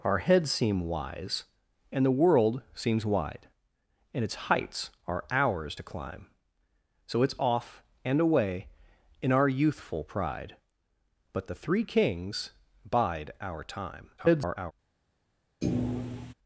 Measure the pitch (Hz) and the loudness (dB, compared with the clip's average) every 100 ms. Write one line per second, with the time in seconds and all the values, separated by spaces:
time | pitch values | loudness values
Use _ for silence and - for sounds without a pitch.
0 | 95 98 156 185 151 - 113 98 85 82 | 2 0 6 4 4 0 2 2 0 -4
1 | 67 - 95 - - _ _ _ _ 139 | -6 -8 -8 -8 -10 _ _ _ _ 0
2 | 131 131 175 147 110 127 - - 120 110 | 2 4 6 6 4 0 -10 -4 0 0
3 | 104 101 73 - - _ _ _ _ _ | 2 0 -2 -10 -20 _ _ _ _ _
4 | _ 139 110 - - - - - - _ | _ -4 -4 -6 0 0 0 -10 -12 _
5 | - 85 - 131 139 90 76 - - 90 | -6 -6 -2 0 2 0 -6 -10 -10 -10
6 | 67 - - _ _ _ _ _ _ _ | -10 -12 -18 _ _ _ _ _ _ _
7 | - 117 131 - 135 117 - - _ _ | -4 0 0 2 0 0 -2 -20 _ _
8 | 127 143 165 151 101 92 - - - _ | 0 2 4 4 2 -2 -8 -20 -20 _
9 | _ _ 139 131 139 131 151 - - 80 | _ _ 2 4 4 4 0 0 -8 -8
10 | 73 104 82 58 - - _ _ _ _ | -4 -4 -4 -4 -12 -18 _ _ _ _
11 | _ _ _ 95 - 90 - 196 226 226 | _ _ _ -8 -6 -10 -2 -2 0 2
12 | 175 85 92 - - _ _ _ - 120 | 2 0 -6 -8 -12 _ _ _ 0 2
13 | 101 82 73 - 98 80 71 - 90 - | 2 -2 -8 -10 -8 -8 -10 -10 -10 -10
14 | - _ 165 165 87 - 90 _ _ _ | -20 _ 2 4 2 -4 -8 _ _ _
15 | _ _ _ _ _ _ 64 62 - 62 | _ _ _ _ _ _ -2 -2 -2 -4
16 | - - - - | -8 -10 -14 -18